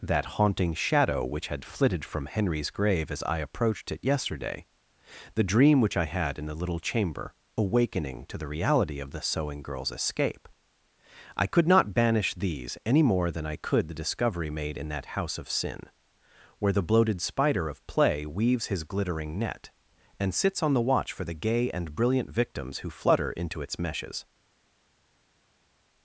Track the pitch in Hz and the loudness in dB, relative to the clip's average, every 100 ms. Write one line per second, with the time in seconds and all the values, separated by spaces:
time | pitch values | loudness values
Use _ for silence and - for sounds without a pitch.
0 | 87 78 - - 104 95 87 80 - 147 | 2 0 0 2 2 4 0 0 0 2
1 | 127 69 64 104 - 69 - - 131 87 | 2 0 -2 -4 -4 -8 -8 0 2 2
2 | - 76 67 104 101 78 73 - 104 87 | -2 -6 -4 0 0 0 -4 0 2 2
3 | 78 73 - 80 73 - 117 107 - - | 0 -4 -2 -2 -4 0 0 0 -6 -4
4 | 123 139 - 71 57 50 - _ _ _ | 0 0 -2 -4 -6 -6 -12 _ _ _
5 | _ - - - 98 104 143 147 110 98 | _ -20 -6 -2 2 6 8 8 4 2
6 | 78 90 76 69 76 78 87 85 - 117 | -2 -2 -2 -2 -6 -4 -2 -2 -2 0
7 | 92 71 - _ _ - 98 120 120 95 | -2 -4 -10 _ _ -2 2 2 2 0
8 | 71 60 69 80 73 76 107 147 85 71 | -4 -8 -10 -8 -6 -2 2 2 2 -2
9 | 69 76 - 82 73 73 71 67 65 60 | -8 -8 -4 -4 -4 -6 -8 -6 -6 -4
10 | - - 139 - - _ _ _ _ _ | -4 -2 -2 -4 -18 _ _ _ _ _
11 | _ - - - 98 170 160 185 101 98 | _ -20 -14 -4 2 4 6 6 6 2
12 | 120 113 98 92 95 73 62 - 110 143 | 4 4 0 -2 -2 -2 -6 -6 2 4
13 | 143 92 87 80 78 76 - 131 80 78 | 6 4 2 0 -4 -6 0 0 0 -4
14 | 78 - 120 90 78 78 76 73 76 73 | -6 0 -2 0 -4 -2 -4 -4 -4 -6
15 | - - 82 - - - 85 55 - _ | -6 -6 -6 -8 -6 -4 -4 -8 -14 _
16 | _ _ _ _ - _ 101 98 82 113 | _ _ _ _ -20 _ 2 2 4 4
17 | 110 92 - - 147 113 78 73 - - | 4 0 -4 0 2 2 -2 -6 -4 2
18 | 135 76 76 82 117 123 - 92 76 98 | 4 2 -4 0 2 2 0 -4 -2 -2
19 | 90 80 76 82 107 - - _ _ _ | -2 -2 -4 -4 -4 -6 -16 _ _ _
20 | _ _ 98 - 196 - 156 131 117 127 | _ _ -2 0 -2 0 2 2 4 2
21 | - - 85 80 107 117 120 90 80 76 | 0 -6 -6 -2 0 0 0 -2 -4 0
22 | 120 131 - 78 120 - 65 - 87 - | 2 2 0 -2 -2 -4 -8 -8 -10 -2
23 | - - 71 - 85 80 71 - 85 - | 2 2 0 -4 -6 -6 -8 -4 -4 -4
24 | - - - _ _ _ _ _ _ _ | -8 -12 -14 _ _ _ _ _ _ _
25 | _ _ _ _ _ _ _ _ _ _ | _ _ _ _ _ _ _ _ _ _